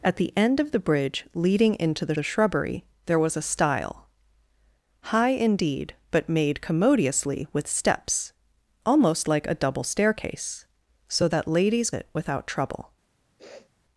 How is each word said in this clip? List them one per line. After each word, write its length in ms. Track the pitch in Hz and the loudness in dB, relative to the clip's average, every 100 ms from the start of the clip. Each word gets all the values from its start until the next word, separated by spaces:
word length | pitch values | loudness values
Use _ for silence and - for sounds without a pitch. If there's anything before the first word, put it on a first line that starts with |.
At 120 | - | 0
the 180 | - 185 | 0 -2
end 240 | - 226 269 | 2 2 2
of 120 | 294 | 0
the 80 | 220 | -2
bridge 460 | 175 147 139 - - | 0 0 0 -6 -8
leading 420 | 170 175 202 220 | -2 0 4 2
into 300 | - 160 156 | 2 0 -2
the 100 | 160 | -2
the 100 | 151 | -4
shrubbery 600 | 147 - 214 147 - - _ _ - | -2 0 2 0 -2 -8 _ _ -2
there 120 | 165 | 0
was 180 | 160 156 | 2 -2
a 60 | |
stile, 680 | - - 156 123 53 - - _ _ _ _ _ _ _ _ _ | -6 0 0 0 -4 -10 -18 _ _ _ _ _ _ _ _ _
high 300 | - 220 247 | -2 2 2
indeed, 640 | 262 226 196 165 135 - - _ | 2 2 2 0 -2 -8 -14 _
but 180 | 165 - | -2 2
made 320 | 160 147 147 | 2 2 -2
commodiously 880 | - 165 220 277 135 - 139 139 - | -2 2 4 4 2 0 -2 -4 -4
with 140 | 147 - | -4 -2
steps, 680 | - 208 - - - - _ _ _ _ _ 220 | 0 0 0 -4 -6 -6 _ _ _ _ _ 2
almost 420 | 294 190 - - | 4 4 2 0
like 180 | 151 - | 0 0
a 80 | |
double 300 | 156 135 135 | -2 -2 -2
staircase, 840 | 131 - 214 214 - - - - _ _ _ _ _ | -4 0 0 0 -6 -8 -12 -12 _ _ _ _ _
so 200 | - 170 | 0 2
that 200 | 160 - | 0 0
ladies 420 | 160 202 233 233 | 2 2 0 -2
it 160 | - - | -6 -6
without 340 | - 160 139 - | -8 -4 -6 -4
trouble. 440 | - 135 - - _ _ _ _ _ - - _ _ _ | -4 -4 -6 -14 _ _ _ _ _ -20 -20 _ _ _